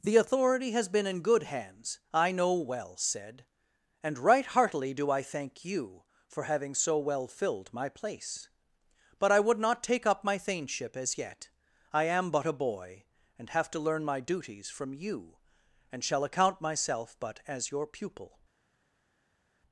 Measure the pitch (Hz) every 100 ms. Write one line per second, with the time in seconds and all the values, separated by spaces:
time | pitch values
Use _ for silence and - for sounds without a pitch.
0 | - 220 214 262 254 254 262 226 190 208
1 | 196 185 170 233 - 135 98 95 - -
2 | _ 160 175 185 180 180 131 123 90 92
3 | - - 101 131 - _ _ _ _ _
4 | 156 135 151 262 - 240 233 151 135 135
5 | 143 139 135 151 139 - 170 190 107 90
6 | _ _ _ - 143 151 139 139 165 156
7 | 143 139 127 - 196 107 92 117 135 -
8 | 214 175 - - - _ _ _ _ _
9 | _ _ 196 202 208 220 220 240 - 247
10 | 220 196 208 196 - 180 135 - 120 131
11 | 131 - 110 - - _ _ _ _ 151
12 | 160 180 180 147 156 139 135 98 90 95
13 | _ _ _ - 117 165 151 165 156 156
14 | 151 135 123 180 143 101 98 - 135 139
15 | 196 147 82 - _ _ _ _ _ 127
16 | - 143 143 175 190 185 156 151 - 120
17 | 117 - 113 - - 131 - 143 151 -
18 | 202 - 92 _ _ _ _ _ _ _
19 | _ _ _ _ _ _ _